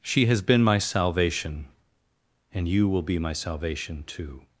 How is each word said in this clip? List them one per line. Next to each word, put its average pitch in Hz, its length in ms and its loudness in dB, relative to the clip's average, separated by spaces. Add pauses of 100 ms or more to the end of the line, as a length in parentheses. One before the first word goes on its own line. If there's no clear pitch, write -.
She - 240 2
has 113 160 2
been 120 220 6
my 104 160 4
salvation, 87 880 -2 (840)
and 90 160 -4
you 101 220 2
will 95 140 0
be 87 160 -2
my 82 140 -2
salvation 78 760 -8
too. 71 340 -12 (180)